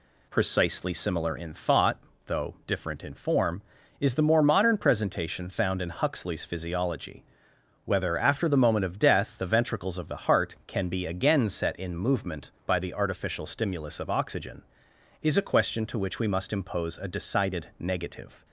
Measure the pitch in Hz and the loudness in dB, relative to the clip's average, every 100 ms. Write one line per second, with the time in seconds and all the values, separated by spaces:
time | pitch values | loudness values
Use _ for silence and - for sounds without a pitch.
0 | _ _ _ - 107 - 90 - 92 85 | _ _ _ 0 4 4 4 2 -2 0
1 | 101 90 80 67 82 80 - 135 92 - | 0 0 -2 -4 -8 -6 2 4 4 0
2 | _ _ - 82 73 - - 95 80 76 | _ _ -4 -4 -4 -8 -6 -4 -4 -8
3 | 80 69 - 156 90 90 _ _ _ _ | -10 -8 -2 0 0 -2 _ _ _ _
4 | 139 131 156 160 147 170 233 214 151 110 | 0 2 4 6 6 4 4 4 2 2
5 | 104 98 82 - 90 - 95 92 87 - | 0 -2 -4 -4 -6 -2 0 0 -4 -2
6 | 147 - 92 80 - 85 82 87 90 80 | -2 -2 -4 -4 -4 -6 -2 -2 -2 -2
7 | - - _ _ _ _ _ _ - 98 | -8 -14 _ _ _ _ _ _ 0 2
8 | 90 82 117 143 165 139 120 107 92 95 | 2 2 2 2 2 4 4 4 0 2
9 | 147 98 95 - 90 113 123 110 92 90 | 4 4 2 -4 2 2 2 -4 -4 -4
10 | 85 - - 117 90 - - 107 90 92 | -6 -6 2 2 2 -8 -6 -4 -2 -2
11 | 85 90 131 156 110 - 87 - 92 85 | -4 0 2 4 2 2 -2 -2 -6 -2
12 | 110 131 87 78 - _ - 92 87 95 | 0 0 -2 -8 -10 _ -2 0 0 -2
13 | 98 92 92 - 78 - 107 87 76 - | -2 -2 -6 -4 -6 -2 -2 -2 -4 -6
14 | 87 110 151 87 73 64 _ _ _ _ | -2 -2 -2 -6 -8 -14 _ _ _ _
15 | _ _ 151 156 - 117 104 - 110 117 | _ _ 0 0 2 2 2 -2 -2 -2
16 | 95 - 110 95 - 101 92 90 82 - | -4 0 0 0 0 -4 -2 -2 -2 -4
17 | 95 92 - 107 98 90 - _ 90 90 | -6 -2 0 2 0 -2 -8 _ -4 -2
18 | 87 - 50 - _ | -4 -10 -14 -18 _